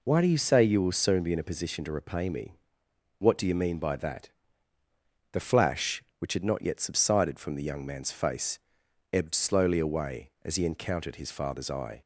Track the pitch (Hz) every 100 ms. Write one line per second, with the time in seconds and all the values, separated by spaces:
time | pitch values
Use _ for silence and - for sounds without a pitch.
0 | - 160 175 156 - 131 113 104 90 87
1 | - 92 85 82 78 82 85 - 76 76
2 | - 87 92 67 - - _ _ _ _
3 | _ _ 104 - 95 87 90 82 78 71
4 | 78 - - _ _ _ _ _ _ _
5 | _ _ _ 92 - 123 80 65 - -
6 | _ _ - 87 98 104 87 78 - -
7 | - 104 82 - - 71 71 71 69 69
8 | 67 - 78 62 - - _ _ _ _
9 | _ 92 80 - - 98 92 85 78 78
10 | 71 64 73 _ - 87 85 80 - 87
11 | 76 - 76 - 71 67 67 67 60 55